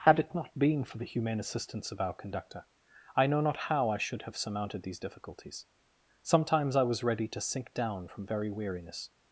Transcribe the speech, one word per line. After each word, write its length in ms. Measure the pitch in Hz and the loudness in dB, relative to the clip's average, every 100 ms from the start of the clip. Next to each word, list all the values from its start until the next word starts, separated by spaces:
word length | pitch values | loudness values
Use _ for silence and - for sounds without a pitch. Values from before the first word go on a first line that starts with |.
Had 140 | - 160 | 8 6
it 140 | - | 4
not 240 | 175 147 131 | -4 -6 4
been 260 | 143 151 | 4 4
for 140 | 127 110 | -2 -6
the 80 | |
humane 340 | - 120 113 110 | -4 -2 0 0
assistance 520 | 98 117 - 110 - | -2 -4 -4 -8 -8
of 100 | 98 | -2
our 120 | 92 | -2
conductor, 520 | - 101 95 - 87 - _ _ - - | -2 -6 -6 -6 -14 -14 _ _ -20 -4
I 120 | - 135 | 2 4
know 120 | 151 | 4
not 300 | 151 139 - | 2 0 0
how 200 | 151 120 | 2 2
I 100 | 104 | 0
should 240 | - 117 | -4 -6
have 120 | - | -8
surmounted 460 | - - 104 104 98 | -8 -4 -4 -4 -4
these 160 | 95 90 | -6 -6
difficulties. 720 | 95 - - - - - - _ _ _ _ _ | -8 -8 -14 -14 -14 -14 -16 _ _ _ _ _
Sometimes 520 | - 160 156 151 143 | 2 2 4 2 4
I 60 | 135 | 4
was 220 | 123 117 | 4 2
ready 240 | 120 113 110 | 2 0 -2
to 140 | - | -4
sink 300 | - 131 123 | -4 -6 -4
down 320 | - 113 98 87 | -2 -2 -2 -8
from 200 | - | -10
very 240 | 98 107 104 | -4 -2 -2
weariness. 600 | 101 104 90 82 - - _ _ | -2 -4 -4 -8 -12 -14 _ _